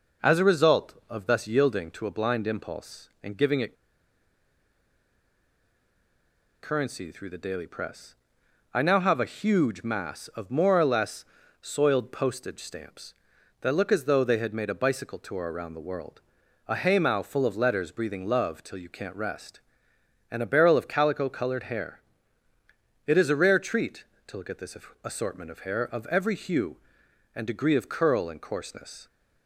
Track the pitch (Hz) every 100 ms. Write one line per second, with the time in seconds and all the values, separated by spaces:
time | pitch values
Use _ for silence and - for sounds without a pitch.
0 | _ _ 135 165 190 160 156 127 - -
1 | _ 113 98 117 110 117 143 104 82 -
2 | 107 92 110 120 104 110 - 80 - -
3 | - _ 101 101 139 139 113 _ _ _
4 | _ _ _ _ _ _ _ _ _ _
5 | _ _ _ _ _ _ _ _ _ _
6 | _ _ _ _ _ _ - 151 131 -
7 | 87 - 98 87 98 92 80 - 87 -
8 | - _ _ _ _ _ _ 117 151 190
9 | 185 143 113 - 214 202 131 92 113 107
10 | 82 - - - 95 135 190 185 151 117
11 | 107 - - _ _ _ - - 147 135
12 | 113 - 135 - - - - 80 73 -
13 | - _ _ _ _ _ 131 156 202 190
14 | 131 139 123 113 113 110 104 92 131 131
15 | - 92 - 95 85 82 85 80 80 90
16 | 76 - _ _ _ _ - 110 180 196
17 | 147 104 - 143 127 101 123 104 85 -
18 | 113 95 92 123 92 80 - 95 87 -
19 | 98 92 107 82 - - _ _ _ _
20 | _ _ _ 117 110 143 170 143 - -
21 | 151 143 139 - 127 127 - 113 82 -
22 | _ _ _ _ _ _ _ _ _ _
23 | - 160 143 143 185 190 - 226 123 -
24 | - _ - 101 90 - 92 - - _
25 | 110 - 104 - 82 82 95 104 120 120
26 | 113 185 190 196 - 165 90 - _ _
27 | _ _ _ - 113 110 147 139 - -
28 | 165 120 85 78 - 98 - - - -
29 | - _ _ _